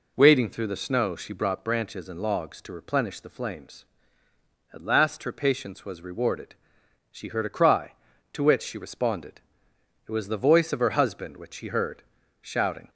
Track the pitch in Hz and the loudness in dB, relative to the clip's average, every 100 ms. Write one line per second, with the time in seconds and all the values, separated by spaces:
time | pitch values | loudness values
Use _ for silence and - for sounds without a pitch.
0 | _ - 143 143 110 - 110 98 - 131 | _ 8 8 8 2 -2 -6 -4 -2 0
1 | 104 85 - 95 104 92 - 117 110 98 | 0 -4 -10 -4 -2 -2 -2 -4 -4 -8
2 | 87 85 107 98 80 - - 87 - 143 | -10 -6 -2 -2 -4 -14 -12 -12 -2 -2
3 | 110 - 90 - 117 85 67 - _ _ | -2 -8 -16 -8 -8 -8 -14 -20 _ _
4 | _ _ _ _ _ _ _ - 92 127 | _ _ _ _ _ _ _ -14 0 2
5 | 151 - - - 139 127 104 95 101 85 | 2 -2 -8 0 0 0 -6 -10 -10 -10
6 | 90 92 120 85 71 - _ _ _ _ | -8 -2 0 -2 -8 -18 _ _ _ _
7 | _ - 104 113 107 - 165 104 73 _ | _ -14 -6 -4 -4 4 4 4 0 _
8 | _ _ _ - 143 135 - 110 90 - | _ _ _ 2 4 4 0 -10 -12 -4
9 | 120 95 73 - _ _ _ _ _ _ | -2 -2 -8 -20 _ _ _ _ _ _
10 | - 110 98 104 127 165 160 123 117 117 | -6 -6 -4 0 6 4 4 0 2 2
11 | 127 - 87 76 85 - 110 117 85 73 | 0 -2 -12 -12 -14 -10 -4 -2 -2 -6
12 | _ _ _ _ - 120 101 80 82 | _ _ _ _ -6 -2 -2 -2 -14